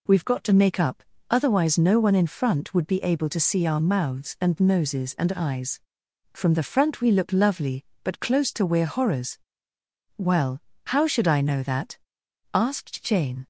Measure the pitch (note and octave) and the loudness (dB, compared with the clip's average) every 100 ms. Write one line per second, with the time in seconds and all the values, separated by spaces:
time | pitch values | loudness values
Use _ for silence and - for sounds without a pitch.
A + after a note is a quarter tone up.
0 | - G3 - B3 - G3 G3 - D3 - | 4 2 2 -2 4 4 4 2 -2 -2
1 | _ - _ B3 C#4 G3+ E3 E3 E3+ A3+ | _ -20 _ 0 2 2 2 2 2 4
2 | A3 G3 E3 - B3 D3 - F#3 D#3+ F#3 | 4 2 0 0 -2 0 -2 -4 -2 -2
3 | F3+ E3+ D#3 E3+ - F#3+ E3+ D3+ E3 G3+ | -2 -2 -2 -2 -2 -2 0 0 0 0
4 | D3 C3 - - F3+ D#3+ F#3+ F#3 D3 C3+ | -2 -4 -10 -2 -2 2 2 2 0 -4
5 | B2+ - F3 F3+ D#3+ C3 B2+ - _ _ | -6 -4 -4 -2 -4 -4 -8 -12 _ _
6 | _ _ _ - E3+ D#3+ D3 C4 D4+ - | _ _ _ -2 0 2 0 0 0 0
7 | A#3+ F#3+ F3+ F#3+ G#3 F#3 C#3 C3 _ _ | 0 0 0 2 0 0 -4 -6 _ _
8 | - - - C4+ C#4 - F3+ E3 D#3+ B3 | -8 -8 -2 -2 -2 -2 0 0 0 -2
9 | B3 C3 B2 - _ _ _ _ _ _ | -2 -2 -6 -14 _ _ _ _ _ _
10 | _ - F3+ F3 C3+ C3 _ - - C4+ | _ -6 0 0 0 -4 _ -20 -4 0
11 | D#4 - E3+ C#3+ C#3+ C#3 C3 C3 - - | 0 0 2 2 2 -2 -2 -4 -6 -16
12 | _ _ _ _ _ F#3 A#3+ C#4+ - - | _ _ _ _ _ -2 -2 -4 -12 -14
13 | - G3 C3+ B2+ | -2 -2 -2 -6